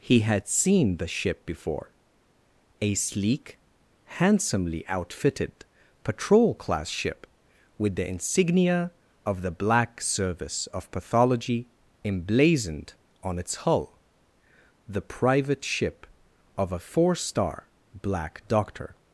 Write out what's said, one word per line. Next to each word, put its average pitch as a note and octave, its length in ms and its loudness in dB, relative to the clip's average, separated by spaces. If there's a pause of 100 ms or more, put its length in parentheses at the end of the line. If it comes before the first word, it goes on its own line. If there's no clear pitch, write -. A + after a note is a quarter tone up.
He A#2+ 180 6
had G#2+ 260 0
seen D#3 500 2
the E2+ 100 -6
ship - 400 -4
before - 480 -8 (840)
a G#2 160 0
sleek, - 640 -2 (460)
handsomely G2+ 840 0
outfitted - 800 -2 (400)
patrol G3+ 500 4
class D#2 320 -4
ship - 400 -6 (500)
with G#2 200 0
the F2+ 100 -2
insignia F3 840 0 (340)
of F#2+ 160 -2
the F2+ 100 -2
Black A2+ 480 0
Service - 680 -4
of - 240 -10
Pathology A#2+ 760 0 (380)
emblazoned G2+ 880 0 (300)
on F#2 140 -4
its - 180 -8 (100)
hull, C#3+ 340 0 (880)
the G2 140 -4
private C3+ 640 0
ship - 420 -4 (500)
of F#2+ 140 -2
a F2 80 -4
Four E3+ 340 0
star - 540 -4 (340)
Black F#2 460 -6
Doctor. - 480 -2 (180)